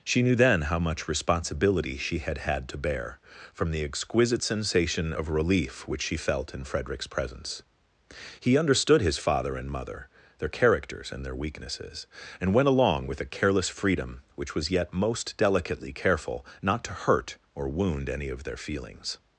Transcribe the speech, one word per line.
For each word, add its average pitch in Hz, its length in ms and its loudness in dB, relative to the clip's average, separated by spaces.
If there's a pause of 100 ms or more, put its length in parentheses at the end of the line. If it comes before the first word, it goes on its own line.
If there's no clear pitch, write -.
She - 200 2
knew 123 120 6
then 110 280 6
how 82 160 0
much 82 280 0
responsibility 80 880 0
she 82 220 -4
had 78 200 -4
had 69 300 -2
to - 80 -10
bear, 67 420 -4 (340)
from 85 180 -2
the 78 120 -2
exquisite 113 580 2
sensation 87 720 0
of 78 160 -4
relief 80 600 0
which - 140 -4
she - 140 -4
felt 69 380 -4
in 67 100 -8
Frederick's 69 440 -6
presence. - 540 -8 (800)
He 123 180 4
understood 147 440 4
his 80 160 0
father 67 380 0
and 65 140 -8
mother 65 380 -8 (300)
their 80 100 -4
characters - 640 2
and 67 140 -8
their 64 80 -6
weaknesses, - 720 -8 (340)
and 95 140 2
went 135 140 6
along 101 400 4
with 69 120 -6
a 71 60 -4
careless 98 420 2
freedom, 65 540 0 (140)
which - 180 -8
was 78 160 -2
yet 87 240 0
most 104 420 -2
delicately 98 560 0
careful 73 540 -2 (160)
not 101 220 0
to - 80 -10
hurt 90 460 0 (180)
or 69 140 -4
wound 73 400 0
any 69 180 -4
of 64 160 -8
their 62 140 -8
feelings. 64 640 -10 (200)